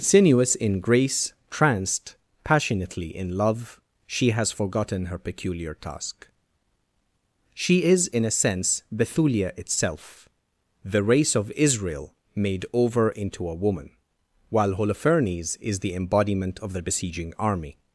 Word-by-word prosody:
Sinuous 130 -11 +7
in 100 -4 -1
grace, 120 +7 +2 0.2
tranced, 115 -12 +1 0.3
passionately 95 - 0
in 90 0 -6
love, 110 +1 -1 0.3
she 125 -2 +2
has 110 -3 0
forgotten 100 -2 -3
her 90 -1 -8
peculiar 85 -4 -7
task. - - -10 1.3
She 180 0 +3
is 180 +2 +5
in 115 -9 0
a 110 - -2
sense 95 -3 +2
Bethulia 115 - +1
itself, - - -4 0.6
the 100 +1 +1
race 140 +6 +4
of 105 -1 -1
Israel 105 - 0 0.2
made 100 -3 -2
over 120 -2 +3
into 100 -4 -6
a 80 - -7
woman, 95 -4 -2 0.6
while 105 -3 +2
Holofernes 105 - 0
is 100 -4 -3
the 100 -3 -4
embodiment 95 0 0
of 105 -3 -9
the 90 - -5
besieging 85 -2 -4
army. 90 -10 -3
105 Hz, 125 wpm, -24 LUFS, 95-120 Hz, 1.3 s, Sinuous